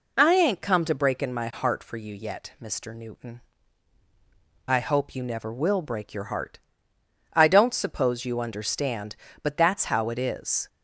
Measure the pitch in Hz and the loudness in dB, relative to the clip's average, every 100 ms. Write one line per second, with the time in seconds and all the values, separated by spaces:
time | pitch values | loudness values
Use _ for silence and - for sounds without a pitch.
0 | _ - 302 370 320 190 - 180 160 139 | _ 2 4 6 4 2 2 2 2 2
1 | 139 127 127 123 117 - 127 107 - 117 | 2 0 -4 -4 -6 -2 -2 -2 -6 -10
2 | 107 101 107 92 - - 113 - - 117 | -8 -8 -8 -8 -12 -14 -10 -10 -10 -12
3 | 113 107 123 120 _ _ _ _ _ _ | -12 -12 -14 -14 _ _ _ _ _ _
4 | _ _ _ _ _ _ - 127 - 147 | _ _ _ _ _ _ 0 0 2 -2
5 | 139 131 123 113 110 120 165 202 151 110 | 0 -8 -6 -6 -6 -2 0 0 -2 -6
6 | 107 104 101 98 67 - _ _ _ _ | -6 -8 -4 -4 -6 -12 _ _ _ _
7 | _ _ _ 160 156 190 240 - 165 - | _ _ _ 4 8 8 6 0 -6 0
8 | 131 120 123 120 117 107 107 - 139 113 | 0 0 -4 -4 -4 -6 -6 -4 -2 -4
9 | 104 - - - 151 - 170 202 - 113 | -8 -12 -20 -6 -6 2 2 2 0 0
10 | 113 120 127 98 - - - _ | 0 -2 -2 -4 -4 -6 -6 _